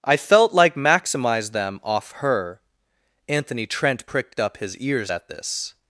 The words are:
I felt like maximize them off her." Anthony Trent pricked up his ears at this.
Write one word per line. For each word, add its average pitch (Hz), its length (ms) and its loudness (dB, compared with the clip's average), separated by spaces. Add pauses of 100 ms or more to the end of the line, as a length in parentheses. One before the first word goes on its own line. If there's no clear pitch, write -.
I 147 140 4
felt 220 360 4
like 175 200 6
maximize 131 760 0
them 98 320 -6
off 107 300 -4
her." 98 460 -4 (680)
Anthony 139 400 -4
Trent - 400 -2
pricked - 340 -6
up 104 160 -2
his 95 220 -10
ears 123 340 -4
at 87 220 -8
this. - 460 -10 (140)